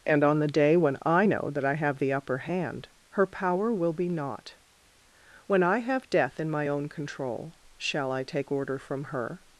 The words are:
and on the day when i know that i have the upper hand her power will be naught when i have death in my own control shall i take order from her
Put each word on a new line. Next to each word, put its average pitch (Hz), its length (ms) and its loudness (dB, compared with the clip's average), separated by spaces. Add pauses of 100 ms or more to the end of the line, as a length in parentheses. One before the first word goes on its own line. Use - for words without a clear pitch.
and 147 180 4
on 147 160 4
the 151 80 2
day 147 300 4
when 143 260 2
i 175 240 4
know 160 260 2
that 143 140 -4
i 139 100 0
have 147 240 -2
the 135 140 0
upper 131 260 -4
hand 147 500 -6 (220)
her 196 160 2
power 190 460 -2
will 170 200 0
be 175 160 -2
naught 143 460 -6 (920)
when 190 160 4
i 185 160 4
have 254 300 -2
death 139 300 2
in 156 120 -2
my 151 180 -2
own 143 220 -2
control 147 640 -8 (240)
shall 135 340 -4
i 131 120 -2
take 139 280 -4
order 139 260 -2
from 139 280 -8
her 139 360 -6 (180)